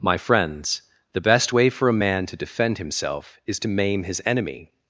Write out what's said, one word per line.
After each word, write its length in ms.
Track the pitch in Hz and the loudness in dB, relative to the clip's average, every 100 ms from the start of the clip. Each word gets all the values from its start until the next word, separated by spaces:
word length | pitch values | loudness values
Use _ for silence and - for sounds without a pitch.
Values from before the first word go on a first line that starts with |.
"My 140 | 98 90 | 2 0
friends, 640 | - 113 82 76 71 - _ _ _ | 2 2 2 -4 -8 -8 _ _ _
the 80 | 92 | -2
best 340 | 107 120 - | 4 4 4
way 200 | 120 127 | 4 4
for 180 | - 127 | 4 2
a 100 | 110 | 4
man 280 | 101 95 90 | 2 0 -4
to 100 | 85 | -8
defend 440 | 78 - 117 95 | -8 -2 -2 -2
himself 600 | 78 - 71 71 - _ - | -6 -6 -4 -6 -10 _ -8
is 140 | 104 | -6
to 100 | 113 | -2
maim 340 | 101 101 101 | 0 0 -2
his 180 | 87 87 - | -4 -4 -2
enemy. 480 | 123 85 65 82 _ | -2 -4 -10 -18 _